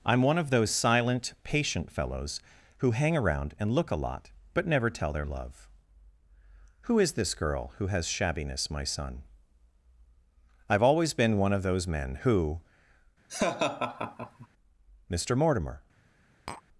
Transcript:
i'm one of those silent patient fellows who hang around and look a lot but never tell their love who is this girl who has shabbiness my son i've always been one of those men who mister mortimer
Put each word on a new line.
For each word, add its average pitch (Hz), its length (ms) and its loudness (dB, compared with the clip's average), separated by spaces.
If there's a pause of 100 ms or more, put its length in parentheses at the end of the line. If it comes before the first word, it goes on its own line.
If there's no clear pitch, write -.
i'm 127 200 4
one 151 160 4
of 156 100 -4
those 117 220 2
silent 120 720 2
patient - 480 -2
fellows 65 480 -6 (400)
who 127 100 2
hang 151 260 0
around 73 440 0
and 104 120 -2
look 170 200 0
a 104 40 0
lot 65 360 -6 (240)
but 170 100 0
never 135 240 2
tell 76 240 -4
their 73 140 -4
love 65 420 -10 (1160)
who 233 140 4
is 185 140 4
this 101 220 -2
girl 69 440 -2
who 98 100 -2
has 92 200 -2
shabbiness 76 600 -2
my 73 140 -6
son 65 400 -8 (1500)
i've 101 120 4
always 151 300 4
been 113 240 2
one 98 160 4
of 98 120 0
those 92 220 2
men 69 360 -4
who 82 400 2 (2500)
mister 95 260 0
mortimer 107 460 0 (960)